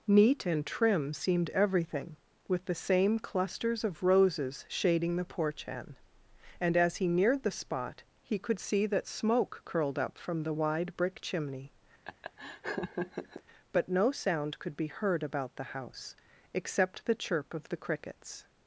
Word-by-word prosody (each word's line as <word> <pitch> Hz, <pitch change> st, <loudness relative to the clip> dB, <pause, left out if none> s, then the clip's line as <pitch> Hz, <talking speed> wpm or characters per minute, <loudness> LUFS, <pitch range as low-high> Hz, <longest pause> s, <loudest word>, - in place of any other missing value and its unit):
Neat 205 Hz, +3 st, +7 dB
and 155 Hz, -4 st, +1 dB
trim 170 Hz, -, +2 dB
seemed 175 Hz, +2 st, +1 dB
everything, 170 Hz, -6 st, +1 dB, 0.3 s
with 185 Hz, -1 st, 0 dB
the 180 Hz, -, 0 dB
same 190 Hz, +5 st, +3 dB
clusters 220 Hz, +4 st, -1 dB
of 195 Hz, -8 st, -2 dB
roses 180 Hz, -7 st, +4 dB
shading 170 Hz, -1 st, +2 dB
the 180 Hz, 0 st, -1 dB
porch; 155 Hz, -4 st, -3 dB
hen -, -, -9 dB, 0.6 s
and 175 Hz, 0 st, +2 dB
as 175 Hz, 0 st, +4 dB
he 185 Hz, -, +1 dB
neared 205 Hz, +11 st, +4 dB
the -, -, +1 dB
spot -, -, -6 dB, 0.2 s
he 210 Hz, -, -3 dB
could 210 Hz, +1 st, -1 dB
see 205 Hz, +3 st, +1 dB
that 205 Hz, -3 st, 0 dB
smoke 230 Hz, +3 st, +1 dB
curled 150 Hz, -5 st, -1 dB
up -, -, -2 dB
from 165 Hz, -3 st, -4 dB
the 155 Hz, 0 st, -2 dB
wide 155 Hz, +4 st, -1 dB
brick 180 Hz, +1 st, -1 dB
chimney; 140 Hz, -5 st, -5 dB, 2.0 s
but -, -, +2 dB
no 190 Hz, +8 st, +4 dB
sound 155 Hz, -, -2 dB
could 145 Hz, -, -7 dB
be 160 Hz, 0 st, -2 dB
heard 175 Hz, -2 st, -1 dB
about 140 Hz, -4 st, -4 dB
the -, -, -6 dB
house -, -, -9 dB, 0.4 s
except 185 Hz, -1 st, 0 dB
the 230 Hz, -, +3 dB
chirp 165 Hz, -8 st, -3 dB
of 160 Hz, -, -8 dB
the -, -, -4 dB
crickets. -, -, -7 dB
180 Hz, 155 wpm, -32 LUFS, 155-200 Hz, 2.0 s, Neat